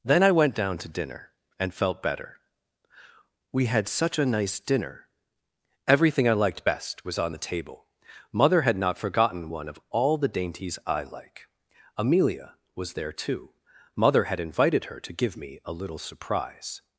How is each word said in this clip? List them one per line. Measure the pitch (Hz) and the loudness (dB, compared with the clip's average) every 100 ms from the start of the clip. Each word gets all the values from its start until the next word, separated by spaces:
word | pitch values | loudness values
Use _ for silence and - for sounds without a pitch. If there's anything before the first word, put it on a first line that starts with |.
Then | 123 160 | 4 4
I | 196 | 6
went | 170 151 | 6 4
down | 110 98 87 | 2 -2 -2
to | 82 | -4
dinner | 80 73 60 - _ _ _ | -6 -6 -8 -16 _ _ _
and | 95 | -4
felt | - 95 90 | 0 0 0
better. | 82 69 - - _ _ _ _ _ - - - _ _ _ | -4 -4 -8 -18 _ _ _ _ _ -20 -20 -20 _ _ _
We | 127 123 | -2 2
had | 117 101 | 2 0
such | - 165 - | -2 -2 2
a | |
nice | 135 110 98 - | 2 2 0 -4
dinner! | - 135 71 - _ _ _ _ _ _ _ _ - | 0 0 0 -10 _ _ _ _ _ _ _ _ 4
Everything | 139 160 143 120 | 6 6 4 4
I | |
liked | 107 101 - | 4 2 2
best | - 76 - - | -2 -2 -8 -10
was | 90 87 | -6 -2
on | 85 | -2
the | 82 | -4
table. | - 87 76 65 _ _ - - _ | -4 -6 -6 -16 _ _ -20 -20 _
Mother | 104 143 175 | 2 4 4
had | 127 95 | 2 2
not | 95 - | 0 0
forgotten | 101 101 113 90 80 | -2 2 2 0 -8
one | 82 76 | -8 -8
of | 76 _ | -12 _
all | 117 135 156 | -2 0 0
the | 139 | -2
dainties | 98 90 85 92 - | -2 -4 -6 -8 -8
I | - 76 | -4 -4
like. | 69 - - - - _ _ _ _ - | -6 -14 -16 -20 -20 _ _ _ _ -4
Amelia | 110 175 139 71 69 _ _ | 0 2 2 -2 -12 _ _
was | - 90 | -10 -8
there | - 78 | -6 -8
too. | - - 110 64 _ _ - _ | -6 -6 -6 -8 _ _ -20 _
Mother | - 113 139 | 2 4 4
had | 98 90 | 2 -4
invited | 82 - 160 - | -4 0 2 2
her | - - | -2 -14
to | - | -12
give | 87 120 82 | -4 -4 -4
me | 71 71 | -14 -12
a | - | -10
little | 85 95 80 | -8 -8 -8
surprise. | - 76 - 98 64 - - - _ | -12 -16 -4 -4 -4 -12 -16 -16 _